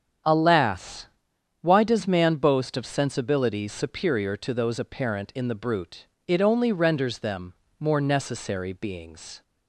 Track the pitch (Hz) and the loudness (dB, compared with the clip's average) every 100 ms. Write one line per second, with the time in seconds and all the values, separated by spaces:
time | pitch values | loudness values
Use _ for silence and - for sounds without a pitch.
0 | _ _ 156 160 165 165 120 92 - - | _ _ 2 4 6 6 4 -2 -12 -18
1 | - _ _ _ _ _ 165 196 220 226 | -18 _ _ _ _ _ 4 6 6 2
2 | 190 180 165 156 151 135 127 131 - - | 2 4 4 4 4 2 0 -8 -6 -2
3 | 143 - 120 147 120 104 104 - 143 - | -2 -2 -2 0 0 -2 -6 -6 -8 -2
4 | 185 117 98 101 - 120 117 117 117 - | -2 0 -2 -4 -4 -2 -2 -4 -8 -6
5 | 127 101 101 131 123 107 120 107 85 - | -4 -4 -6 -6 -6 -4 -4 -4 -4 -16
6 | _ _ - 175 202 240 240 185 165 151 | _ _ -2 2 2 2 0 2 2 2
7 | 131 110 110 95 90 _ _ _ 151 151 | -2 -4 -6 -6 -10 _ _ _ -2 0
8 | 139 139 - 120 - 95 92 92 107 90 | 2 0 -2 -8 -6 -4 -4 -6 -8 -8
9 | 82 80 - - _ _ | -12 -18 -20 -20 _ _